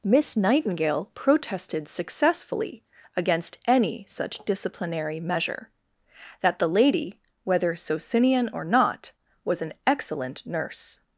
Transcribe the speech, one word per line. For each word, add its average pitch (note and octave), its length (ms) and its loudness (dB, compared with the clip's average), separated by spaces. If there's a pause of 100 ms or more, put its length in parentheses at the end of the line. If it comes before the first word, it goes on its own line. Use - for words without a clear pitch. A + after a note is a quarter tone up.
Miss B3 320 4
Nightingale F#3 760 0
protested G3+ 760 -2
successfully - 960 -2 (320)
against E3+ 520 -2
any A3+ 400 2
such - 380 -6
disciplinary E3 760 -4
measure, E3 520 -4 (680)
that F3 200 2
the E3+ 100 2
lady, G3 500 4 (240)
whether F3 320 0
Socinian A#3+ 760 2
or D#3+ 100 -6
not, F#3+ 480 0 (320)
was - 180 -2
an D#3+ 120 -6 (120)
excellent C#3 600 -2
nurse. - 540 -6 (160)